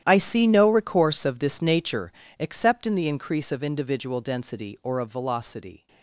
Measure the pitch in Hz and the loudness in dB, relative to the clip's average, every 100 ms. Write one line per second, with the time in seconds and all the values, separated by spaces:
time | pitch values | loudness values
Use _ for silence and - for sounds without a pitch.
0 | - 196 - 233 233 208 214 220 214 185 | 4 2 4 2 4 6 6 4 2 2
1 | 156 147 143 123 143 - 165 165 165 113 | 2 2 -4 -2 -4 0 2 2 0 -6
2 | 85 - - _ 156 - 226 240 226 196 | -6 -14 -20 _ -8 0 0 2 -2 -2
3 | 156 143 - 156 - 135 147 147 131 135 | -2 -4 -4 -4 -4 -6 -4 -4 -4 -4
4 | 127 127 117 127 - 107 104 104 127 127 | -4 -6 -4 -6 -6 -10 -10 -10 -6 -4
5 | 117 123 131 120 - 107 92 85 _ _ | -4 -6 -4 -4 -6 -14 -16 -20 _ _